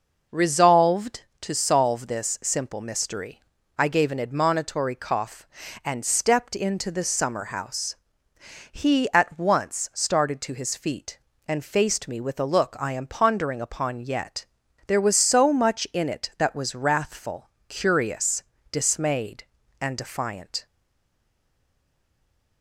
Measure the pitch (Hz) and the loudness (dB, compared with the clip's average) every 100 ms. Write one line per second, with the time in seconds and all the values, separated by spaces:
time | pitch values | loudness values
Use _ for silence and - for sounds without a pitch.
0 | _ _ _ 156 170 143 175 170 170 190 | _ _ _ 0 0 8 8 10 6 4
1 | 220 - _ _ - 151 - 143 127 117 | -4 -14 _ _ -8 -4 4 4 4 0
2 | 120 117 - - - 147 131 107 113 107 | -4 -4 -4 -6 -2 -4 -4 -8 -8 -6
3 | - 107 104 - _ _ _ - 147 160 | -6 -6 -8 -14 _ _ _ -2 2 4
4 | 147 135 120 143 160 165 156 151 135 123 | 2 0 -4 2 2 2 -2 -4 -4 -4
5 | - 117 110 - - - - - 147 123 | -2 -2 -2 -10 -20 -18 -18 -10 -6 -4
6 | - - - 240 - - 196 190 202 175 | -2 0 4 2 2 -4 -4 -4 -4 -4
7 | 170 - 135 110 101 101 95 - - - | -2 -2 -2 -4 -8 -8 -8 -8 -8 -10
8 | _ _ _ _ - - - - 294 277 | _ _ _ _ -20 -20 -18 -2 2 2
9 | 254 170 - 156 180 175 98 - - - | 4 4 2 0 2 2 0 -8 -8 -6
10 | - 165 147 139 - 135 131 - 165 120 | 0 0 0 -2 -8 -8 -8 -6 -6 -6
11 | - - _ _ - 151 - 202 214 - | -10 -20 _ _ -6 -6 0 0 2 0
12 | - 120 127 135 135 180 131 - 135 131 | -6 -6 -6 -4 2 2 2 -2 -6 -4
13 | 135 - 226 214 147 123 117 - 131 123 | -8 0 2 2 -4 -4 -8 -6 -6 -6
14 | 123 127 - - - _ _ _ - 196 | -6 -6 -6 -12 -16 _ _ _ 0 2
15 | 202 208 - 247 285 285 226 226 - 175 | 4 2 4 6 6 4 2 0 -6 -4
16 | 156 - - - 151 147 131 123 139 151 | -4 -4 -10 -2 -2 0 -8 -2 0 0
17 | 147 - - 90 _ _ _ - 196 170 | -2 -10 -10 -10 _ _ _ -2 2 2
18 | 113 - - - _ _ _ 147 - - | 0 -4 -4 -4 _ _ _ -2 -2 0
19 | 156 135 107 - - _ _ _ 135 123 | 0 -2 -4 -14 -20 _ _ _ -6 -6
20 | 113 - 120 101 85 - - _ _ _ | -10 -6 -6 -8 -10 -12 -12 _ _ _
21 | _ _ _ _ _ _ _ _ _ _ | _ _ _ _ _ _ _ _ _ _
22 | _ _ _ _ _ _ | _ _ _ _ _ _